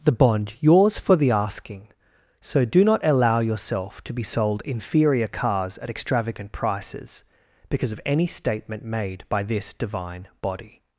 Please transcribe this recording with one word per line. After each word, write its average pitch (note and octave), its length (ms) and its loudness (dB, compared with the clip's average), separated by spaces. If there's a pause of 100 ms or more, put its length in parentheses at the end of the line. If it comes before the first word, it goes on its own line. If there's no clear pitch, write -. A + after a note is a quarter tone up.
The D3+ 80 4
bond A2 480 2
yours F#3 380 6
for - 180 4
the D3 140 2
asking, G#2 600 -2 (520)
so C3+ 240 0
do F3 180 4
not G#3+ 220 2
allow B2 340 4
yourself G#2+ 640 -4
to - 80 -8
be A#2+ 100 -4
sold G#2+ 400 -2
inferior C3 640 2
cars G2 500 -2
at B2 140 -10
extravagant A2 640 -4
prices - 720 -6 (420)
because C3 240 -2
of G#2+ 140 -8
any D3 200 2
statement A2 600 -4
made G#2+ 420 -6
by G2+ 160 -2
this G#2 300 -4
"Divine" F#2 560 -8 (120)
body. F#2+ 420 -8 (160)